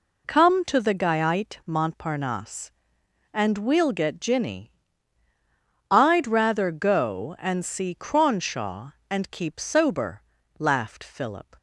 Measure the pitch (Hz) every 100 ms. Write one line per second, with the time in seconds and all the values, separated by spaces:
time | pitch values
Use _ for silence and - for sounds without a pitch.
0 | _ _ - 294 349 370 349 269 214 196
1 | 180 160 160 180 214 - - 160 160 -
2 | 170 147 135 110 110 - - _ _ _
3 | _ _ _ 214 214 208 214 320 320 180
4 | 151 170 - 254 160 92 107 _ _ _
5 | _ _ _ _ _ _ _ _ _ 202
6 | 294 349 240 220 220 214 185 156 196 185
7 | 120 95 120 180 185 180 175 - 185 175
8 | - 294 311 202 - 131 101 90 135 _
9 | _ 196 196 - 165 - - 302 320 156
10 | 104 98 _ _ _ _ 151 135 110 -
11 | - - 123 101 - -